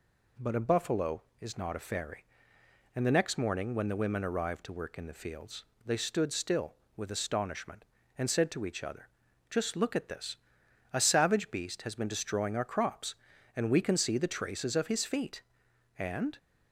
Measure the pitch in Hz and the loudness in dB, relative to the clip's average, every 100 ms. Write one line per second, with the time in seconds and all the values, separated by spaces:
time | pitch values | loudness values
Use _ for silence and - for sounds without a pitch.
0 | _ _ _ - 120 113 117 175 - 110 | _ _ _ -6 -2 0 4 4 4 0
1 | 82 80 _ _ 113 - 90 85 - 95 | 2 -2 _ _ -10 -6 -4 -4 -4 -4
2 | 76 - _ _ _ _ _ _ _ 127 | -4 -12 _ _ _ _ _ _ _ 0
3 | 123 151 - - 113 92 107 117 104 101 | 4 4 4 0 2 2 0 0 0 0
4 | 107 101 95 87 85 85 - 87 80 - | 0 0 0 0 -2 -4 -8 -8 -8 -8
5 | 82 76 85 78 85 - - _ - 117 | -12 -8 -10 -10 -12 -16 -16 _ -4 -2
6 | - 170 156 - - 175 78 _ _ - | 0 0 0 0 0 0 0 _ _ -10
7 | 101 104 - 113 98 90 - 104 - _ | -6 -4 0 0 0 -4 -10 -16 -20 _
8 | _ - 127 - 165 147 95 - 71 - | _ -4 0 4 2 0 -4 -4 -8 -8
9 | - _ _ _ _ 233 - 160 240 165 | -18 _ _ _ _ -2 -2 0 0 0
10 | - - - - _ _ _ _ _ 131 | -4 -10 -10 -12 _ _ _ _ _ 2
11 | - 156 165 208 - 95 87 - 117 - | 6 6 6 4 0 -6 -6 -6 -8 -2
12 | 107 104 - 104 104 110 123 - 208 - | -2 -2 0 0 2 0 0 2 0 0
13 | - - _ - - - 113 143 - 180 | -10 -10 _ -20 -10 -2 4 4 6 2
14 | - 117 - - 87 98 127 160 - 226 | 2 0 0 -2 -4 -4 0 0 0 -2
15 | - 277 247 - _ _ _ _ _ - | 0 -2 -2 -8 _ _ _ _ _ -6
16 | 92 95 269 - _ _ _ | -4 -2 -4 -4 _ _ _